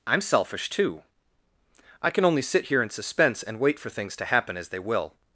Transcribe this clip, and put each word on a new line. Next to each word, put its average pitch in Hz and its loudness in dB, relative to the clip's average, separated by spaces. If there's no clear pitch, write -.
I'm 147 2
selfish - 0
too. 98 -2
I - 0
can 190 2
only 160 4
sit - 0
here 131 2
in 110 0
suspense - 0
and 110 -8
wait 143 2
for - -10
things 101 -8
to 113 -6
happen 117 0
as 87 -10
they 92 -6
will. 92 -2